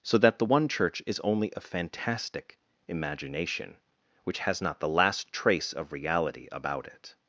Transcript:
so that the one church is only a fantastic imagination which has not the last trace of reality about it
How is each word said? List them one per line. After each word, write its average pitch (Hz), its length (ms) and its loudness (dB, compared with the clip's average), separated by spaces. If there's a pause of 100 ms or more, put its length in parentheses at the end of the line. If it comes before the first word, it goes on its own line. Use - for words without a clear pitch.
so - 140 4
that 113 220 8
the 117 60 4
one 139 240 4
church - 380 0
is 107 180 -4
only 107 320 0
a - 40 -8
fantastic - 960 -6 (300)
imagination 73 880 -6 (500)
which 92 140 -4
has 95 220 -2
not 87 180 -2
the 76 100 0
last 90 420 2
trace 92 400 2
of 76 220 -8
reality 73 580 -2
about 71 360 -6
it - 280 -20 (140)